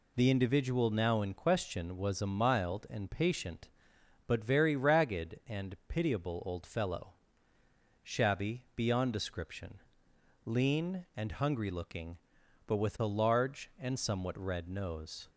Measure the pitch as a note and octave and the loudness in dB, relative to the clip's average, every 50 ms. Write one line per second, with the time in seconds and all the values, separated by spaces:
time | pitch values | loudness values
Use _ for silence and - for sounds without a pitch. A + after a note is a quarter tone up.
0 | _ _ _ B2 B2 C3 C3+ B2+ B2 A2+ C3 D3 C3 B2+ B2+ B2 A#2+ A2+ G#2+ G#2+ | _ _ _ 4 6 6 6 6 4 4 4 2 2 2 2 2 2 2 4 4
1 | A2+ A#2 A2+ A2 G#2 G2 F#2+ - - E3 F#3 F3 - - - F#2 E2+ F2 F#2 F2+ | 4 4 4 2 2 -2 -4 -2 2 2 2 2 0 -4 -4 -4 -4 -4 -4 -2
2 | F#2+ G2+ G2 - G#2 G2 G2 G2 A2+ B2+ C3 A2 F2+ F2 F#2 G#2+ - - - G#2+ | -2 -2 0 0 -2 -2 0 2 4 4 4 2 2 0 -2 -4 -6 -10 -8 -8
3 | G2 F2+ - - D#3+ F3+ F3 - - F2+ E2 - - - - _ _ _ _ - | -8 -8 -2 0 0 0 0 -2 -6 -8 -8 -10 -14 -20 -20 _ _ _ _ -20
4 | - _ - _ _ - A#2+ A2+ G#2+ A2+ C3 C#3+ D#3+ D#3+ D3 C3+ B2+ C#3+ D3+ E3 | -20 _ -20 _ _ 0 0 0 2 2 4 4 4 4 2 4 4 6 6 6
5 | D#3+ B2 G2+ E2+ D#2+ E2 - - _ - A2 G2+ G2 F#2+ - - _ _ - E3 | 4 2 0 -4 -4 -6 -10 -16 _ -8 -6 -6 -6 -6 -10 -12 _ _ -2 0
6 | E3+ E3 A#2 F#2 E2+ F2+ E2+ F2 - F#2 F2+ F2 - - - A2+ G#2+ F#2+ E2+ - | 0 2 0 0 -2 -4 -6 -4 -4 -4 -6 -6 -8 -6 -4 -2 -2 -2 -2 -6
7 | - - - _ _ _ _ _ _ _ _ _ _ _ _ _ _ _ _ _ | -8 -14 -20 _ _ _ _ _ _ _ _ _ _ _ _ _ _ _ _ _
8 | _ - - - A#2+ G#2 G2 F#2 G2+ G#2+ A#2 B2 - - _ - A#2 A#2 A#2+ B2 | _ -8 0 2 2 2 2 2 -2 -4 -4 -6 -12 -12 _ 0 2 2 2 2
9 | C3 B2+ A2 G2+ - - - - D#2+ - - - F2+ - G2+ G2 - _ _ _ | 2 0 0 -2 -4 -4 -6 -8 -8 -8 -10 -14 -14 -14 -16 -18 -20 _ _ _
10 | _ _ - _ _ _ _ _ _ A2+ A2+ B2 C3 C#3 C#3+ D#3 E3 F3 F#3 F#3 | _ _ -20 _ _ _ _ _ _ -2 0 2 2 2 2 0 0 -2 -4 -6
11 | F3 _ _ - G#2+ G#2+ - - C#3 D3 D3 A#2 G#2+ G2 F2+ E2+ E2+ _ - E2+ | -8 _ _ -6 -6 -6 -2 -2 0 0 0 0 -2 -2 -2 -4 -6 _ -8 -8
12 | E2 E2+ E2+ - _ _ _ - _ _ _ _ _ - A2 G2+ G#2+ G#2 - - | -8 -8 -12 -14 _ _ _ -20 _ _ _ _ _ -2 0 0 0 -2 0 -2
13 | A2+ G#2+ G2+ G#2 A2 A2+ A2+ A#2+ B2+ C3+ C#3 - - - - - - B2+ C3 B2 | -2 0 2 2 4 4 4 4 2 0 -4 -12 -16 -18 -14 -8 -6 -4 -4 -2
14 | - - G#2+ F#2+ F#2 F2+ E2+ G2+ F#2+ F#2+ F2+ F2 E2+ F2 F#2 G2 G2 F2+ E2 D#2+ | -2 -2 -2 -2 -2 -4 -4 -4 -4 -2 -2 -2 -4 -6 -6 -4 -4 -4 -4 -6
15 | D#2 D#2 - - - - _ | -8 -10 -12 -14 -16 -18 _